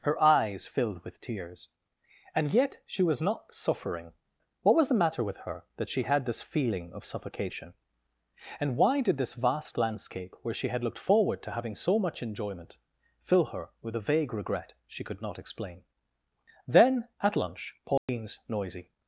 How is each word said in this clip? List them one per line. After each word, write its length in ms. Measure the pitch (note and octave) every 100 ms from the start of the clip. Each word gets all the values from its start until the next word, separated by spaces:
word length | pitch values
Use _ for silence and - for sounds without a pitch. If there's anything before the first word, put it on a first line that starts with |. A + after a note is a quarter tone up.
Her 200 | D3 -
eyes 460 | D#3 D3 A2 G2 -
filled 360 | - A#2 F2+
with 180 | - -
tears. 480 | - G#2+ F2 F2+ - _ _ _ _ - -
And 200 | - D3
yet 260 | G3+ C4+ -
she 180 | - -
was 180 | F3+ C#3
not 320 | E3 A3 -
suffering. 600 | - - - - E2+ E2+ - _ _ _ _
What 140 | F#3+
was 120 | D4+ C#4+
the 60 |
matter 300 | A3+ E3 -
with 140 | G#2 -
her 260 | - E2+ _ -
that 120 | A2
she 140 | -
had 220 | A#2+ C#3+
this 160 | B2 -
feeling 500 | - D3+ B2+ F#2+ F2
of 120 | -
suffocation? 680 | - A2 G2 - G2 - - - _ _ _ _ _ _ - -
and 160 | D3
why 260 | B2 G3+ C#4+
did 180 | A3+ C3+
this 160 | B2+
vast 420 | - B2 D3 - -
landscape, 580 | A2+ G#2+ - F#2+ F#2 -
where 120 | A#2
she 160 | A2 A#2+
had 140 | A#2+
looked 140 | A#2 -
forward 460 | - G#3+ E3 F#2+
to 80 | -
having 240 | F#2+ A2
so 240 | A2 - G#3+
much 240 | F#3 -
enjoyment, 560 | A#2 G#2+ G#2 F2+ E2 - _ _ _ _
fill 260 | - F3+
her 240 | D3 F#2+ E2 _
with 120 | A2+
a 120 | A2 G#2
vague 260 | D#3 C#3+
regret 400 | A2 G2 F#2+ - _ _
she 160 | -
could 180 | - G2
not 160 | G#2+ F#2
explain? 460 | - - G2 F2 _ _ _ _ _ _ _ -
Then, 420 | - D3 B3+ C4 - _
at 160 | -
lunch, 400 | - F2+ F2+ - -
Pauline's 540 | - C#3 - A#2+ A2 - -
noisy 460 | A2 F#2+ F2+ F2 _